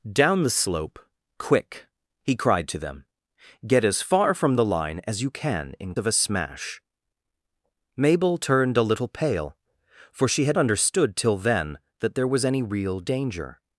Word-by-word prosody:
'Down 145 - +3
the 135 - +1
slope, 85 -8 0 0.4
quick,' - - -1 0.4
he - - 0
cried - - +1
to - - -5
them; 70 0 -11 0.6
'get 125 -1 +4
as 100 -2 +2
far 190 +1 +3
from 155 -7 +1
the 120 -1 +3
line 80 -5 -3
as 110 0 -4
you 135 - -2
can 90 - -5
in 95 -2 -11
of 115 -1 -2
a - - 0
smash.' 90 -10 -1 1.1
Mabel 175 +6 +3
turned 130 -5 +1
a 115 -2 +3
little 110 +3 0
pale, 120 - -4 0.6
for 135 - 0
she 135 +4 +1
had 150 - +1
understood 105 - +2
till 110 0 +2
then 90 - -1 0.2
that 115 - -2
there 130 -1 0
was 135 0 +1
any 130 0 0
real 100 -4 -4
danger. 95 - -5
115 Hz, 165 wpm, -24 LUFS, 95-135 Hz, 1.1 s, get